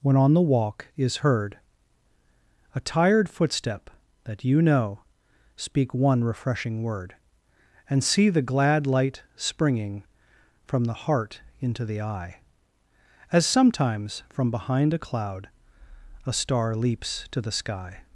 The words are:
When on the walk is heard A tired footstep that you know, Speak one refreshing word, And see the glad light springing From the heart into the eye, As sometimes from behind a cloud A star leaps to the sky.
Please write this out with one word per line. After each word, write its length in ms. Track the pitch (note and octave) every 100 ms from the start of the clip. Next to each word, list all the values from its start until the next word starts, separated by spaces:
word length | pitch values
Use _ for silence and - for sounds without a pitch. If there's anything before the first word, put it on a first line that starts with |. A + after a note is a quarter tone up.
When 140 | C#3
on 180 | C3+ C3+
the 80 | D#3+
walk 460 | E3+ B2 G#2+ - - -
is 200 | B2+ -
heard 400 | D3 A#2 G2+ - _ _ _ _ _ _ _ _ _ _ _
A 60 | C3
tired 500 | - D#3+ F3+ A3 F#3+
footstep 600 | - E3 - - G#2 - _ _ _
that 180 | - G#2
you 180 | B2+ D3
know, 400 | E3 C#3 G#2+ G2+ _ _ _ _ _
Speak 380 | - - C#3+ B2+
one 300 | B2+ C#3 B2
refreshing 580 | A#2 A2 C3 A#2 A#2+ A2+
word, 340 | A2+ G#2 F#2 - _ _ _ _ _ _ _
And 140 | C#3
see 260 | - - G#3
the 120 | E3
glad 460 | B2+ C3+ C#3 D3+ C#3
light 340 | C3 C3+ - _
springing 680 | - - - D3+ A#2+ G#2 G2+ _ _ _ _ _ _
From 200 | - C3
the 80 | A#2
heart 480 | A2+ - C#3+ G#2+ - - _
into 260 | B2+ A2+
the 160 | A2 G#2
eye, 360 | G#2+ G2+ F2 - _ _ _ _ _ _ _ _ -
As 140 | E3+
sometimes 800 | E3 C4 C4 - C3 G#2+ G#2 - -
from 200 | - B2
behind 440 | A2+ - C3 D3+
a 60 | E3
cloud 500 | - A#2+ G2+ F#2+ G#2 _ _ _ - - - -
A 80 | -
star 420 | - - B2+ A2+
leaps 520 | A2 A#2+ A2+ - - -
to 100 | C#3
the 100 | A2
sky. 500 | - - G2 F#2 F#2+ -